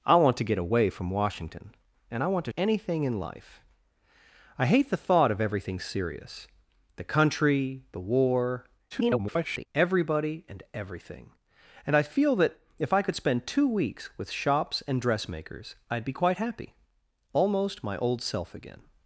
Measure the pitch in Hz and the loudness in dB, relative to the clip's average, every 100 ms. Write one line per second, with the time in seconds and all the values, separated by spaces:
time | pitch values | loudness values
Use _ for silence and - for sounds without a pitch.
0 | - 170 147 120 110 95 87 117 104 - | 6 6 6 4 0 0 2 2 2 0
1 | 90 98 104 - 82 - - - _ _ | -4 0 0 -2 -12 -12 -18 -20 _ _
2 | _ 117 160 190 131 135 202 214 - 156 | _ -4 -2 -2 -4 -4 0 0 -2 -2
3 | 139 110 82 - - - _ _ _ _ | -2 -2 -6 -10 -20 -20 _ _ _ _
4 | _ _ _ _ - - 127 247 269 180 | _ _ _ _ -20 -2 4 4 2 -2
5 | - 175 131 101 107 101 - 92 - 98 | 2 4 4 2 0 -2 -4 -6 -4 -4
6 | 87 73 - - - _ _ _ _ - | -4 -6 -14 -18 -20 _ _ _ _ -14
7 | - 151 151 - 147 139 131 131 - - | -2 2 2 4 2 2 0 -6 -12 -10
8 | 92 127 131 127 123 123 - _ _ - | 0 2 4 2 -2 -4 -10 _ _ -2
9 | 233 123 101 170 160 - - 147 175 185 | 0 2 0 -2 -4 -8 -4 0 2 2
10 | 160 151 151 156 - 98 - 107 95 87 | 2 0 -2 -6 -12 -16 -10 -10 -8 -10
11 | - 65 60 _ _ _ - - - 147 | -12 -16 -16 _ _ _ -20 -10 2 2
12 | 147 - 294 226 156 - _ _ 151 196 | 2 2 2 4 2 0 _ _ 0 2
13 | 196 170 156 123 - - 285 214 131 - | 0 -2 0 0 0 0 2 2 -2 -4
14 | - - 104 - 147 143 165 - - 127 | -16 -10 -8 -2 0 0 0 -6 -2 0
15 | 120 110 - 80 - 65 - - _ 120 | 2 0 -2 -8 -10 -14 -14 -20 _ -6
16 | 117 131 180 185 226 - - _ _ _ | -6 0 0 0 -4 -6 -14 _ _ _
17 | _ _ _ 139 196 196 196 - 107 98 | _ _ _ 0 2 2 -2 -4 -6 -2
18 | 123 120 - 101 85 - - - - _ | 0 -2 -4 -6 -6 -12 -16 -18 -20 _